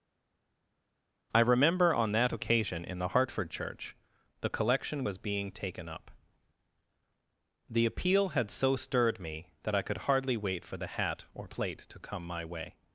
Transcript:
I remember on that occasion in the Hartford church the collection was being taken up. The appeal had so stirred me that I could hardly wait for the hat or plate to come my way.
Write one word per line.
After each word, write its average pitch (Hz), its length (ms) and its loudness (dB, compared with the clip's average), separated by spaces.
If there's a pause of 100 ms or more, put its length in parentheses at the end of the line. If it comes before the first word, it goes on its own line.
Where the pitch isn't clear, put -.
(1300)
I 117 60 8
remember 143 560 6
on 113 160 2
that 120 220 2
occasion 107 500 0
in 87 160 -4
the 90 100 0
Hartford 123 400 0
church - 460 -8 (460)
the 110 80 -2
collection 131 560 0
was 101 160 -2
being 101 320 -4
taken 90 380 -8
up. - 240 -12 (1600)
The 117 180 4
appeal 185 440 2
had 120 220 0
so 135 240 2
stirred 120 420 0
me 80 320 -8 (140)
that 104 100 2
I 98 80 2
could - 160 -4
hardly 131 380 0
wait 95 280 -2
for - 120 -8
the 90 100 -6
hat 87 380 -4 (100)
or - 140 -10
plate 95 420 -4
to - 100 -16
come 87 260 -6
my 85 200 -6
way. 82 320 -8 (180)